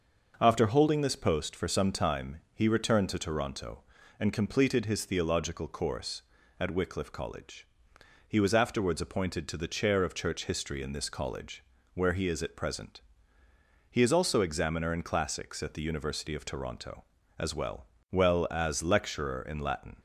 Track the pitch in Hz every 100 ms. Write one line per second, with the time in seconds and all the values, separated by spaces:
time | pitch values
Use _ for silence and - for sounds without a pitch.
0 | _ _ _ - 113 113 110 135 156 151
1 | 139 - 107 78 - - 87 - 98 95
2 | 85 71 65 80 _ - 110 110 - 110
3 | 90 87 - 78 69 67 57 55 _ -
4 | - - 104 107 101 - 135 127 107 101
5 | - 92 82 82 78 - 80 - 82 58
6 | - - _ _ _ _ 90 85 85 -
7 | 73 - 60 - - - - _ _ -
8 | - - _ 107 98 110 117 120 92 82
9 | 85 98 92 90 76 78 82 - 107 101
10 | 87 - 90 80 - 90 - 71 67 71
11 | - - 67 50 - - _ _ _ -
12 | 90 90 92 78 80 - 76 - 52 -
13 | - _ _ _ _ _ _ _ _ 120
14 | 120 165 180 123 90 76 82 82 82 85
15 | - 87 76 - - - 76 - 78 78
16 | 73 69 - 73 - 69 64 57 - -
17 | _ _ _ - 82 76 64 50 - _
18 | _ 92 90 87 85 82 80 71 80 104
19 | - - 71 65 57 76 71 65 - 50